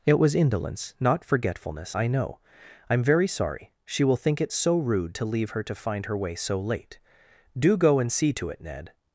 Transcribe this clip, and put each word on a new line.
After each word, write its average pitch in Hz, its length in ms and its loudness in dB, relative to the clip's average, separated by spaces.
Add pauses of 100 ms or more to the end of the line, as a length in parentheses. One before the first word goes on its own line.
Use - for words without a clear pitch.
"It 147 140 4
was 151 160 4
indolence, 120 640 0
not 127 240 2
forgetfulness, 87 720 -4
I 110 140 0
know. 127 320 -2 (500)
I'm 120 140 2
very 160 240 4
sorry; - 440 -4 (140)
she - 180 -2
will 131 140 4
think 151 240 0
it 156 120 -2
so 170 260 2
rude 98 380 0
to - 100 -6
leave 110 260 -2
her 110 120 -6
to 104 120 -8
find 104 320 -6
her 107 100 -4
way 92 180 -4
so 95 260 -4
late. 107 380 -6 (600)
Do 170 180 4
go 156 220 4
and 120 140 0
see 151 220 0
to 82 160 -6
it, - 100 -12
Ned." 76 320 -12 (220)